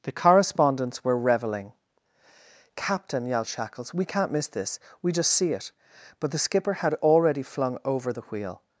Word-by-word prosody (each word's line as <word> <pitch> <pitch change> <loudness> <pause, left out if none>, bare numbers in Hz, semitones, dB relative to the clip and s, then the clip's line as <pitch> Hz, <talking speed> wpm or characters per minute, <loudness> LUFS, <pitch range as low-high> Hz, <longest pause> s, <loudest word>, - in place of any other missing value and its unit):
The - - -6
correspondents 165 -9 +4
were 125 -1 +2
revelling. 115 -4 0 1.0
"Captain," 185 -11 -3
yelled 115 -3 -1
Shackles, 120 +4 -8
"we 185 +2 0
can't 195 0 -2
miss 150 -1 -1
this! 100 - -5 0.2
We 175 - +1
just 170 -2 +3
see 180 -4 +3
it!" - - -7 0.5
But 150 - -3
the 160 - -3
skipper 200 +3 +1
had 155 -5 -1
already 155 -3 +4
flung 130 -2 -3
over 130 -2 -2
the 120 -1 -10
wheel. 105 -4 -9
140 Hz, 165 wpm, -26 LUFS, 125-175 Hz, 1.0 s, correspondents